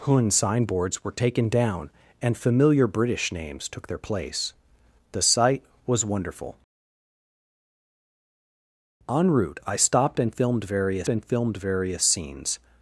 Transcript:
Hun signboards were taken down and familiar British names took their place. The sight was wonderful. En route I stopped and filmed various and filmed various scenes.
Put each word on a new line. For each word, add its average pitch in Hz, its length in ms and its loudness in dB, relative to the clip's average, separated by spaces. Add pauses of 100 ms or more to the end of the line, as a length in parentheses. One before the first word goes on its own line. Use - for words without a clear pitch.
Hun 127 300 2
signboards 98 720 0
were 101 80 -6
taken 123 360 0
down 107 440 0 (320)
and 120 120 0
familiar 135 520 4
British 113 440 -2
names 78 380 -10
took - 160 -14
their 87 140 -8
place. - 540 -6 (580)
The 98 100 -4
sight 123 400 4 (240)
was 123 180 2
wonderful. 101 540 -6 (2500)
En 160 220 2
route 101 380 2
I 101 80 -4
stopped 135 440 4
and 117 140 0
filmed 123 320 0
various 98 460 0
and 113 140 0
filmed 120 340 -2
various 92 480 -2
scenes. - 560 -4 (220)